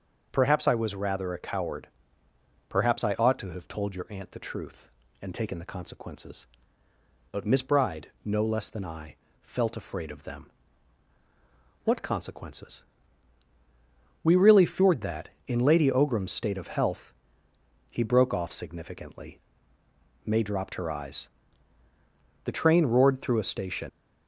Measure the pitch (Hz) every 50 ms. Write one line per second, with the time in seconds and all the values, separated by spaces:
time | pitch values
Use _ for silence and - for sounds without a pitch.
0 | _ _ _ _ _ _ - 135 127 123 151 147 - 139 123 113 113 107 101 98
1 | 101 98 98 95 95 90 87 85 - - - 98 90 82 73 73 - - _ _
2 | _ _ _ _ _ _ _ _ _ _ _ _ _ _ - 95 104 120 117 -
3 | - 104 101 - 113 127 131 - - 92 82 90 - _ - 107 101 101 92 92
4 | 90 - 104 95 98 _ - 92 - - - 104 80 73 - - - _ _ _
5 | _ _ _ _ - 98 90 - 117 - - 85 82 - - 92 87 - - _
6 | - 90 76 - - - 71 - - _ _ _ _ _ _ _ _ _ _ _
7 | _ _ _ _ _ _ - 101 98 101 123 135 - - 147 143 131 95 82 78
8 | - - _ _ _ 104 101 104 107 110 110 110 - - - 107 95 87 80 80
9 | 78 76 - _ _ _ _ _ _ - - - 120 113 - 107 - - - 92
10 | 80 76 73 71 - 76 71 73 73 - _ _ _ _ _ _ _ _ _ _
11 | _ _ _ _ _ _ _ _ _ _ _ _ _ _ _ _ _ 220 240 -
12 | - - 113 92 - - - - - 78 73 - - - - - _ _ _ _
13 | _ _ _ _ _ _ _ _ _ _ _ _ _ _ _ _ _ _ _ _
14 | _ _ _ _ - 160 175 185 190 214 214 202 180 - - - 190 190 165 113
15 | 98 92 80 78 - - _ _ _ - 123 120 123 139 160 170 156 131 123 131
16 | 147 143 127 104 95 92 - - - 107 101 95 85 - - 143 131 98 90 -
17 | - - _ _ _ _ _ _ _ _ _ _ _ _ _ _ _ _ _ -
18 | 117 107 123 123 127 127 - 92 87 82 - - - 78 85 85 82 - - -
19 | 76 76 76 - 73 - - _ _ _ _ _ _ _ _ _ _ _ _ _
20 | _ _ _ _ _ 110 107 113 110 104 104 95 95 - - - 90 82 78 73
21 | 71 67 - - - _ _ _ _ _ _ _ _ _ _ _ _ _ _ _
22 | _ _ _ _ _ _ _ _ _ - - - - 160 160 175 160 123 117 127
23 | 131 139 135 127 - - 123 110 98 - - - 98 92 - - 82 71 _ _
24 | _ _ _ _ _